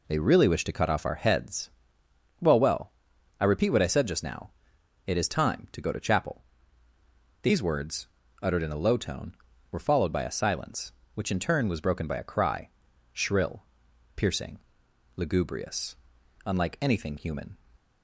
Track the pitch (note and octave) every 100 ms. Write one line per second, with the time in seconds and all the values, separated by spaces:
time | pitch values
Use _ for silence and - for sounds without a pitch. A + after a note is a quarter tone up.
0 | _ D#2 E2+ F3+ A#2 E2 - - D#2+ D#2+
1 | - - A2+ D2+ A#1 - - _ _ _
2 | _ _ _ _ E3+ A#2+ B2+ E2 - _
3 | _ _ _ _ G2+ G2 G3+ B2 F2+ C#3+
4 | A#2 D#2+ C#2+ - - _ _ _ _ _
5 | - F2 E2+ - C#3 - - - - -
6 | - G#2 - - _ _ _ _ _ _
7 | _ _ _ _ B2 B2 F#2 D2 D2+ -
8 | - _ _ _ G2 F2 D#2 D2+ F#2+ A#2+
9 | - C#2 D#2 - _ _ _ F2+ - D3
10 | F2+ D2 C2 - G#2+ D#2+ - - - _
11 | _ - G#2+ F#2 - D#3+ A2 D#2+ F#2 E2+
12 | D#2 C#2 - - F2+ G1+ - _ _ _
13 | _ - - G2 F2 - _ _ _ _
14 | _ - G2+ - F2 F2+ _ _ _ _
15 | _ - D#2+ F2+ E2 A#1 - - - -
16 | - _ _ _ - F#2 - - C#3+ A#2+
17 | D#2 D2 E2+ D2 - - _ _ _ _